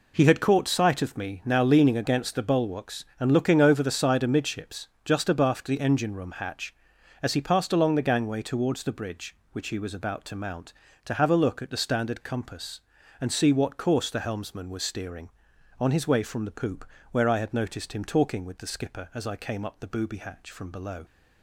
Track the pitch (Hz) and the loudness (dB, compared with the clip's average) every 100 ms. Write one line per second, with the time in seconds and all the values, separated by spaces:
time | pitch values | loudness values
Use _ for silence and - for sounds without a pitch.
0 | _ - 143 160 - 190 - - 180 139 | _ 4 6 6 4 4 2 2 2 2
1 | 131 - 98 98 123 127 127 147 143 117 | -4 -4 -8 -6 0 2 6 8 8 4
2 | 110 127 - - 104 131 113 90 - - | 0 0 0 -6 0 0 0 -6 -12 -16
3 | - _ 127 156 165 160 147 147 135 - | -18 _ 4 4 6 6 8 6 2 0
4 | 135 131 123 147 143 - - - - _ | 2 2 2 0 0 -10 -12 -16 -16 _
5 | - 151 - 147 131 117 - 135 135 135 | -2 0 0 2 2 0 -4 -2 2 2
6 | 113 95 90 - 92 - - _ _ _ | 0 -6 -10 -8 -10 -10 -16 _ _ _
7 | _ _ 139 147 139 185 - 175 160 151 | _ _ -2 -2 2 0 2 2 4 2
8 | 139 120 110 110 - 120 127 135 - 113 | 2 2 0 -4 -4 -2 -2 -2 -6 -6
9 | 101 85 - _ _ 107 - 107 101 95 | -10 -10 -14 _ _ -10 -6 -6 -6 -6
10 | 104 95 - 101 101 85 87 _ _ _ | -6 -8 -10 -8 -8 -8 -14 _ _ _
11 | - - 151 170 143 - 127 - - 117 | -8 0 2 4 2 0 -10 -6 -2 -2
12 | 117 117 - 123 - 90 - - _ _ | -2 -6 -6 -8 -8 -14 -14 -16 _ _
13 | _ _ 123 - 151 135 139 - - 143 | _ _ -4 2 4 4 0 -2 0 0
14 | - 117 113 107 101 98 92 92 - 104 | 0 -6 -6 -8 -8 -12 -10 -8 -8 -6
15 | 92 85 85 _ _ _ _ - 131 156 | -10 -12 -16 _ _ _ _ -2 0 0
16 | 156 123 104 117 104 - 113 90 - - | 2 0 0 -6 -6 -4 -6 -6 -14 -20
17 | _ 123 117 113 107 117 107 107 - 107 | _ 2 2 2 0 -2 -4 -6 -8 -8
18 | 98 156 143 104 92 92 - - - - | -2 0 0 -2 -10 -12 -12 -10 -10 -10
19 | 90 123 107 101 - 104 101 _ 101 113 | -12 -10 -8 -8 -8 -6 -8 _ -8 -4
20 | 110 104 98 90 - - 92 92 98 87 | -4 -6 -12 -14 -20 -14 -12 -10 -10 -10
21 | 80 _ _ _ | -14 _ _ _